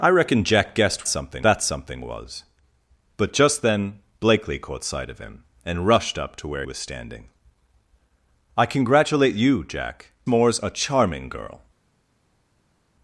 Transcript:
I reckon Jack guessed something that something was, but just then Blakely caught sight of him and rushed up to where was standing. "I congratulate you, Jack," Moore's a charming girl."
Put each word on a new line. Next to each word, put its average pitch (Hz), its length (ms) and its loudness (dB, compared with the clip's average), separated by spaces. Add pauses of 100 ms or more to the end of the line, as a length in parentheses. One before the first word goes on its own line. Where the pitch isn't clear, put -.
I 160 80 4
reckon 160 340 4
Jack 104 300 2
guessed - 340 0
something 71 380 -6
that 104 200 4
something 65 380 -8
was, 57 420 -14 (720)
but 101 160 -2
just 143 300 2
then 104 320 0 (260)
Blakely 107 400 2
caught - 240 -12
sight 65 260 -8
of 62 80 -16
him - 260 -18 (220)
and 87 220 -2
rushed 110 320 2
up 69 180 -8
to - 100 -14
where 71 180 -6
was 65 160 -10
standing. 58 460 -12 (1300)
"I 117 100 4
congratulate 139 680 4
you, 113 300 2
Jack," - 460 -10 (160)
Moore's 117 360 2
a 101 60 -4
charming 87 640 -2
girl." - 340 -14 (1400)